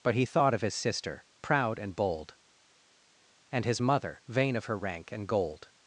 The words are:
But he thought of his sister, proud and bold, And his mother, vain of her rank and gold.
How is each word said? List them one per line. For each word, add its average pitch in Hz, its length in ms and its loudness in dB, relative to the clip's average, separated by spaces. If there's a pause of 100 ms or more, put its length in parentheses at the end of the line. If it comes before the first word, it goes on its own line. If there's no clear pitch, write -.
But 120 120 4
he 127 100 6
thought 139 280 4
of 107 80 0
his 104 140 0
sister, - 500 -4 (160)
proud 127 380 0
and 98 160 -8
bold, 85 400 -2 (1160)
And 117 140 0
his 120 160 0
mother, 123 480 0
vain 127 280 0
of 110 100 -4
her 110 120 -4
rank 90 340 -6
and 104 160 -6
gold. 90 420 -2 (160)